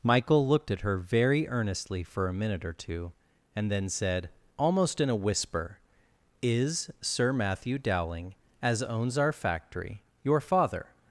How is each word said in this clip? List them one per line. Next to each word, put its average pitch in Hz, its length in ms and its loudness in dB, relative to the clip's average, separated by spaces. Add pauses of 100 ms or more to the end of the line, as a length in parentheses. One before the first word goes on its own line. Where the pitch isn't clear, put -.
Michael 127 440 4
looked 147 240 2
at 98 100 -2
her 101 160 0
very 120 500 2
earnestly 101 560 -2
for 95 240 -2
a 90 60 -2
minute 98 320 -2
or 82 80 -6
two, 85 380 -8 (440)
and 104 160 -2
then 98 160 0
said, 92 420 -2 (280)
almost 175 420 2
in 143 100 2
a 120 60 2
whisper," 95 600 -2 (640)
Is 127 480 0 (120)
Sir 123 300 0
Matthew 120 460 -2
Dowling, 87 560 -2 (300)
as 117 180 0
owns 120 340 -2
our 147 160 2
factory, 90 680 -6 (220)
your 143 160 4
father 151 520 0 (180)